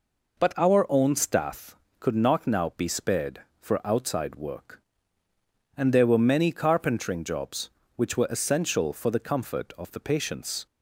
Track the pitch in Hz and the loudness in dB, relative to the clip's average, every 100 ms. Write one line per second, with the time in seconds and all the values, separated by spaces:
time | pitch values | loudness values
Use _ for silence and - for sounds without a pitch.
0 | _ _ _ _ 180 - 175 202 - 139 | _ _ _ _ 0 2 4 4 4 2
1 | 135 143 - 98 73 - - _ _ _ | 2 0 0 -2 -2 -10 -18 _ _ _
2 | - 110 117 156 - 101 82 - 110 - | -2 2 2 2 0 0 -2 -4 -6 -4
3 | - 92 71 - _ _ - 101 - 113 | -2 0 -2 -10 _ _ -4 -4 0 -2
4 | - 85 73 - 73 65 _ - _ _ | -2 -4 -6 -8 -10 -10 _ -20 _ _
5 | _ _ _ _ _ _ _ - 135 127 | _ _ _ _ _ _ _ -2 4 6
6 | 120 113 120 143 170 160 156 165 151 113 | 6 6 6 4 2 0 0 0 0 -4
7 | - 87 80 76 69 - - _ _ - | -4 -6 -4 -6 -6 -10 -12 _ _ -6
8 | 120 - 120 117 - 147 165 - 78 - | -4 0 -2 -2 -2 -2 0 -2 -4 -2
9 | 117 113 - 143 113 65 - - 87 - | -2 -4 -4 -4 -4 -8 -8 -14 -14 -12
10 | - 147 - 67 - - - _ | -4 -4 -4 -8 -8 -10 -12 _